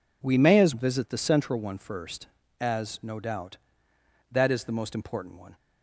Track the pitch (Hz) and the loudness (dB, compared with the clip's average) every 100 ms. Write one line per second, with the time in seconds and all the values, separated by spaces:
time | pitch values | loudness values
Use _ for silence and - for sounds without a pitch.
0 | _ _ 131 131 151 208 185 120 127 127 | _ _ 0 4 8 8 6 4 -2 -2
1 | 117 120 - 151 - 120 104 95 - 98 | -4 -6 2 0 2 -6 -6 -10 -10 -12
2 | 82 - - _ _ _ 123 110 107 - | -12 -16 -18 _ _ _ -4 -4 -6 -10
3 | 113 110 113 104 87 - _ _ _ _ | -12 -8 -8 -8 -10 -18 _ _ _ _
4 | _ _ _ 127 131 123 - 113 107 113 | _ _ _ 0 2 0 -4 -6 -6 -8
5 | - 110 90 87 92 98 _ _ | -8 -10 -10 -18 -20 -20 _ _